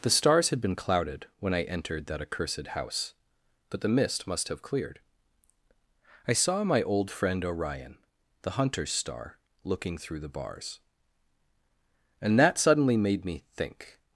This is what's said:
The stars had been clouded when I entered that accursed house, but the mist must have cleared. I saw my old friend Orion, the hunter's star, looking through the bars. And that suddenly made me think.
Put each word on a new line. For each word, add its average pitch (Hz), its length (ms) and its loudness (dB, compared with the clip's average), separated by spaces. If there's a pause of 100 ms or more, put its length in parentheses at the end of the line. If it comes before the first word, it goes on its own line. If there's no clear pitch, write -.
The 123 80 0
stars 160 400 6
had 131 120 0
been 95 140 0
clouded 82 520 0 (120)
when 95 140 0
I 87 100 2
entered 80 440 -6
that 76 140 -4
accursed 73 460 -6
house, - 460 -6 (560)
but 98 120 -6
the 107 60 0
mist 117 380 2
must 90 220 -4
have - 160 -6
cleared. 80 360 -6 (1300)
I 123 60 2
saw 185 300 2
my 160 180 2
old 101 300 0
friend 92 340 0
Orion, 73 520 -4 (440)
the 92 100 -4
hunter's 131 400 -2
star, - 460 -6 (260)
looking 90 360 -4
through 78 220 -10
the 73 140 -12
bars. 57 440 -10 (1400)
And 107 200 4
that 165 180 6
suddenly 143 400 6
made 101 280 2
me 85 180 -6 (120)
think. - 440 -8 (160)